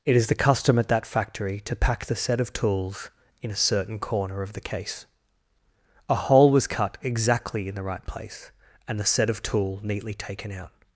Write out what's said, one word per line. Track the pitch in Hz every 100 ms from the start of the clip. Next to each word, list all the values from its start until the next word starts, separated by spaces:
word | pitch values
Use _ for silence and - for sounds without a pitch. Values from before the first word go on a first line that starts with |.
It | -
is | 123 110
the |
custom | - 135 131 - 120
at | 113
that | 113
factory | - 117 104 - 101 101
to | -
pack | 117 - 117
the | -
set | 120 - 120
of | 123
tools | - 110 98 92 98 - _ _ _
in | 117
a |
certain | 101 - 104 92 107
corner | - 107 95 98
of | 98
the | -
case. | - 98 87 - - _ _ _ _ _ _ _ _ _ -
A |
hole | 110 - 135 143
was | 139
cut | - - 101 -
exactly | 135 117 110 120 - 110 95
in |
the | 98
right | 95 92 -
place | - - - - _ _ _ -
and | 107
the |
set | 104 - 110
of | 107
tool | - 110 95 98
neatly | 104 101 110
taken | 101 - 101 104
out. | 95 90 _ _